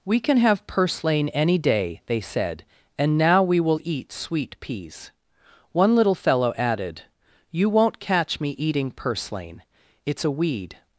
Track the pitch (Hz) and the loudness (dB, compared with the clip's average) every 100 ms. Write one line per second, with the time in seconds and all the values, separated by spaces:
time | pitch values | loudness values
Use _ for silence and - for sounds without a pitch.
0 | - 233 269 262 233 202 - - 185 - | 0 0 4 4 4 2 -2 -2 -2 0
1 | 160 151 147 143 160 180 147 107 90 80 | 0 0 0 0 2 2 2 0 -2 -8
2 | - 117 - - 92 82 _ _ _ - | -4 -4 -2 -4 -4 -6 _ _ _ -4
3 | 147 151 160 185 185 175 160 156 170 143 | 0 2 4 4 4 2 2 -2 -2 -6
4 | - - - 165 123 - - 110 82 - | -8 -14 -6 -6 -6 -12 -10 -10 -10 -16
5 | - _ _ _ _ _ _ 165 202 233 | -20 _ _ _ _ _ _ 2 4 6
6 | 208 185 - 127 123 - 120 110 90 82 | 4 2 2 2 0 0 -2 0 -4 -10
7 | - _ _ _ _ 165 208 214 226 - | -20 _ _ _ _ -2 2 4 2 -2
8 | - 185 160 - 143 135 156 147 131 - | -2 0 0 -4 -6 -2 -2 -2 -4 -6
9 | 135 110 - 101 85 85 _ _ _ _ | -6 -6 -6 -10 -10 -16 _ _ _ _
10 | - 143 156 139 170 117 92 - _ | -8 -4 -4 -2 -2 -2 -8 -16 _